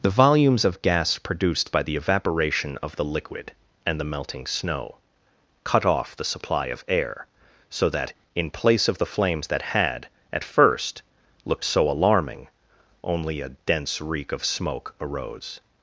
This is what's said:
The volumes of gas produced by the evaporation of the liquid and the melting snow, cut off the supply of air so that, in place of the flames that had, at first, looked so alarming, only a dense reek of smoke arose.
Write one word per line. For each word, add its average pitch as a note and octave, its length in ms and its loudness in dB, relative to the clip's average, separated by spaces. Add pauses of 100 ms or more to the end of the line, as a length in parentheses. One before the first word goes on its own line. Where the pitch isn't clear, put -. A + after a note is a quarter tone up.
The G2+ 60 4
volumes C3 560 6
of F2+ 160 0
gas F2 380 2
produced F2 520 0
by D2+ 120 2
the D2+ 120 -2
evaporation D#2+ 840 0
of D#2 140 -8
the D#2 100 -2
liquid - 460 -6 (340)
and D#2+ 140 0
the D2+ 100 -2
melting C2+ 380 -8
snow, C#2+ 480 -6 (680)
cut G#2 220 2
off D#2+ 300 2
the - 80 -8
supply - 440 -4
of B1+ 200 -8
air C2 400 -2 (420)
so - 200 0
that, C#2+ 240 -4 (200)
in E2 160 -2
place A#2 380 2
of G2 100 -2
the - 80 0
flames F2 420 0
that - 260 -4
had, C#2 340 0 (260)
at - 100 -4
first, - 600 2 (420)
looked - 200 -2
so D2+ 260 2
alarming, E2 560 2 (560)
only D#2+ 380 -2
a C2+ 80 -6 (160)
dense D#2 360 -2
reek D#2 300 -4
of - 140 -6
smoke - 560 -4
arose. C2 580 -8 (240)